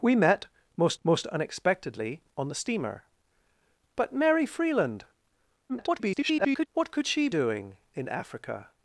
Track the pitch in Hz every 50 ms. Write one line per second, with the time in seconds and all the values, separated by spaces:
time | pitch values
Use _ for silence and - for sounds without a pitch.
0 | - 233 254 226 175 160 202 - - - _ _ _ _ _ - 170 160 - -
1 | _ 165 165 151 - - - 156 156 - - - _ 180 185 185 - 143 110 113
2 | 110 110 135 165 _ _ _ - 139 143 143 - - - 233 202 131 104 101 104
3 | _ _ _ _ _ _ _ _ _ _ _ _ _ _ _ _ _ _ _ -
4 | 233 - - 269 311 320 320 330 302 - - - 330 330 302 233 160 123 110 98
5 | - _ _ _ _ _ _ _ _ _ _ _ _ _ 262 240 - - 339 -
6 | 226 202 190 - 285 - 311 302 294 277 269 277 320 _ _ 330 330 - - 294
7 | 285 - - 302 294 277 - 156 131 113 107 107 98 101 98 _ _ _ _ 151
8 | 127 - 110 160 196 - - 110 - - 110 104 101 - _ _